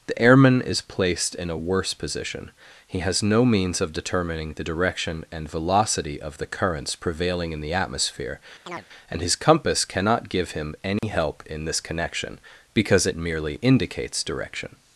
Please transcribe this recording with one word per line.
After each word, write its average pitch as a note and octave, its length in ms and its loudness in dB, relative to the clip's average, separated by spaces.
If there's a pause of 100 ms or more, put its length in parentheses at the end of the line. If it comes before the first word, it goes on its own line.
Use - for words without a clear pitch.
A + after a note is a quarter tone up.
The - 140 -6
airman B2+ 400 10
is - 200 -2
placed - 540 -2
in F2 140 -6
a E2 80 -4
worse F2 360 -2
position. - 580 -8 (360)
He F#2+ 120 -4
has F2 240 0
no G#2+ 220 4
means F#2+ 340 2
of E2 140 -2
determining E2 600 -4
the E2 100 -8
direction E2 680 -2
and D#2+ 200 -8
velocity E2+ 720 0
of D2+ 160 -10
the - 100 -8
currents E2 480 -2
prevailing F2 580 -4
in D2+ 80 -6
the D2+ 120 -6
atmosphere, C#2 680 -4 (720)
and D#2+ 120 -4
his F2+ 140 0
compass D3+ 500 2
cannot - 440 0
give F2+ 220 -2
him D2+ 220 -6 (100)
any G2+ 240 -2
help D#2+ 380 -2
in D#2 200 -8
this D#2+ 140 -4
connection, - 600 -6 (340)
because G2+ 320 4
it F2 120 0
merely D#2+ 380 -4
indicates - 680 2
direction. - 540 -8 (180)